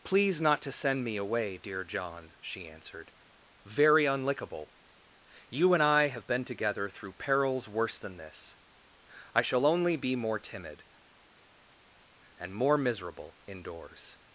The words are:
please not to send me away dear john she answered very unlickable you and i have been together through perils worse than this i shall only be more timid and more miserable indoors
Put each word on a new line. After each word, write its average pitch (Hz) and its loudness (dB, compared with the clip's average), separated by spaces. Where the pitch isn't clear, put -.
please 196 2
not 151 4
to 139 -6
send 135 0
me 113 -2
away 101 0
dear 95 -6
john 85 -8
she 92 -10
answered 80 -14
very 147 4
unlickable 135 -2
you 175 4
and 156 4
i 147 6
have 123 -6
been 127 0
together 104 -2
through 95 -10
perils 135 0
worse 110 0
than 95 -8
this - -14
i 120 4
shall 127 2
only 175 4
be 127 -2
more 110 0
timid 85 -12
and 92 -10
more 135 4
miserable 90 -4
indoors 85 -12